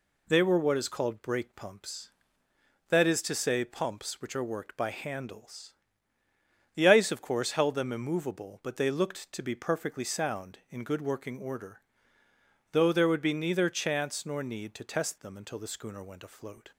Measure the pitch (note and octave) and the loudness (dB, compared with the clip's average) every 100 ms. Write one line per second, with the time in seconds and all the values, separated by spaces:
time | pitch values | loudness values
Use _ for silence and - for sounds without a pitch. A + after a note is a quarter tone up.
0 | _ _ _ D#3+ F#3 F3 D3 C#3 B2 - | _ _ _ 4 6 6 4 2 0 -2
1 | B2 A2 - B2 A#2+ - G2 G2 - - | -2 -2 -4 -4 -4 -12 -14 -12 -14 -14
2 | - _ _ _ _ _ _ _ _ E3 | -16 _ _ _ _ _ _ _ _ 6
3 | E3 D#3 - D3 - B2 A#2+ - C3 G#2 | 6 4 0 -2 0 0 0 -2 -4 -4
4 | - - B2 C3+ A#2+ G#2+ - - A2+ - | -10 -10 -6 -4 -4 -6 -8 -4 -4 -4
5 | D3 C3+ B2 G#2 A2 - - _ _ _ | -8 -6 -8 -14 -18 -18 -18 _ _ _
6 | _ _ _ _ _ _ _ - E3 A3 | _ _ _ _ _ _ _ 4 8 8
7 | G3 A#2+ - A#2+ B2 - D3 C#3 B2+ A#2 | 6 -6 -2 -2 0 2 2 2 -4 -4
8 | B2 F3 C#3 G2+ G2+ G2+ C3 - C3+ C#3+ | -2 -2 -4 -8 -14 -10 -10 0 0 2
9 | F#3+ - - - B2+ A#2 - D#3+ D3+ - | -2 -4 -12 -10 -6 -6 -2 -2 -4 -6
10 | A#2+ - D#3 G#2 F#2 G2 _ B2+ A#2 D3+ | -6 -2 -2 -4 -10 -20 _ -12 -4 -4
11 | C#3 C3+ C#3 B2+ C3 C3 G2 G2+ _ _ | -2 -4 -6 -10 -8 -8 -10 -18 _ _
12 | _ _ _ _ _ _ _ D#3 E3 E3+ | _ _ _ _ _ _ _ 4 4 6
13 | E3 D#3+ D#3 D3+ D#3+ F#3 F3 - E3 D3 | 4 4 2 0 0 2 2 2 0 0
14 | D3 - D#3 C#3+ C3+ A2 G#2 - A#2+ D#3+ | -2 -6 -6 -4 -4 -6 -8 -10 -4 -2
15 | E3 - G2+ G2 G#2 A2 G#2+ - A2+ G2+ | -2 -6 -14 -14 -10 -10 -8 -8 -10 -10
16 | F#2+ F#2 F#2+ - G#2+ G#2 - | -14 -16 -18 -14 -14 -14 -20